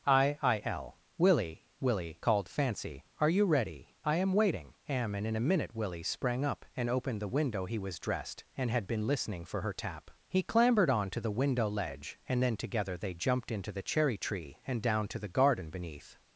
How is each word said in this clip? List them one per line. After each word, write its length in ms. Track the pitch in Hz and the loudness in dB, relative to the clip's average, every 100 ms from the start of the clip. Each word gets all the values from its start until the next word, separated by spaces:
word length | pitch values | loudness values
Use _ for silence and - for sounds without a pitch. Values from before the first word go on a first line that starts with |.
| - | 6
I 320 | 135 139 143 | 6 4 2
I 220 | 135 107 | 2 2
L" 340 | 117 82 64 - _ - | 0 -4 -6 -14 _ 2
WILLIE, 500 | 180 147 85 78 _ _ | 4 4 2 -6 _ _
Willie," 380 | 131 104 85 82 | 0 0 -2 -2
called 260 | - 107 95 | 2 2 0
Fancy," 540 | - 135 107 85 67 - - | -2 -2 -2 -6 -10 -14 -2
are 120 | 151 | 2
you 140 | 185 202 | 4 4
ready? 480 | 147 101 73 - _ | 4 2 -6 -16 _
I 120 | 156 165 | -2 0
am 160 | 190 | 2
waiting;" 420 | 190 214 104 71 - - | 2 2 0 -8 -16 -4
am 280 | 131 113 | -2 0
and 100 | 101 | 0
in 100 | 107 | 0
a 40 | 110 | 0
minute 360 | 127 180 95 | 2 2 0
Willie 280 | 113 101 85 | -2 -4 -2
sprang 420 | 85 - 131 123 | -6 -2 -2 0
up 200 | 143 110 - | -2 -4 -8
and 120 | - 120 | -4 0
opened 300 | 127 135 107 | 0 -2 -4
the 60 | 101 | -2
window; 380 | 127 147 101 | 0 0 -2
he 140 | 92 110 | -2 -2
was 180 | 98 87 | -4 -4
dressed, 440 | - 85 - - - | -4 -4 -4 -14 -12
and 140 | - 123 | -4 0
had 180 | 117 95 | 0 0
been 200 | 110 107 | -2 0
listening 380 | 143 - 90 | -2 -2 -6
for 160 | 82 101 | -6 -4
her 100 | 101 | -4
tap. 380 | - 98 80 - - _ | -4 -8 -8 -14 -20 _
He 160 | 185 | -2
clambered 480 | - 226 240 226 156 | 2 2 4 4 4
on 180 | 113 98 | 2 0
to 100 | 120 | -2
the 100 | 107 | -2
window 360 | 104 139 123 107 | 0 2 2 0
ledge, 520 | 104 82 71 - - - | 0 -4 -6 -12 -14 -2
and 140 | 127 | 0
then 140 | 127 110 | 2 0
together 400 | 107 113 98 90 | -2 -2 -2 -4
they 180 | 101 | -4
jumped 360 | 87 135 127 - | -2 0 0 0
into 200 | 107 95 | -6 -4
the 100 | 95 | -6
cherry 360 | - 156 151 107 | -2 2 2 0
tree 420 | - 95 73 - - | -4 -4 -6 -10 -4
and 160 | 120 | -2
down 240 | 113 107 104 | 0 0 0
to 120 | 110 | -4
the 100 | 98 | -2
garden 420 | 127 139 98 80 | 4 4 4 -4
beneath. 460 | 87 87 73 - - _ | -6 -6 -10 -16 -20 _